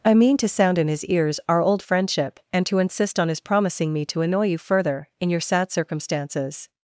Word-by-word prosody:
I 220 0 +6
mean 245 +5 +7
to 235 -5 +1
sound 190 -4 +2
in 160 - +2
his 155 -1 -3
ears 160 -5 0
our 170 +1 +4
old 195 +1 +2
friendship, 185 -7 -1
and 180 0 +2
to 195 0 +1
insist 190 +2 -1
on 175 - +3
his 160 -1 -3
promising 190 -6 0
me 150 -1 -2
to 165 +2 -3
annoy 190 +6 +1
you 175 -4 0
further 160 -5 -1
in 180 - -1
your 170 -1 0
sad 185 +1 0
circumstances. 150 -3 -4
175 Hz, 220 wpm, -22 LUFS, 155-190 Hz, -, mean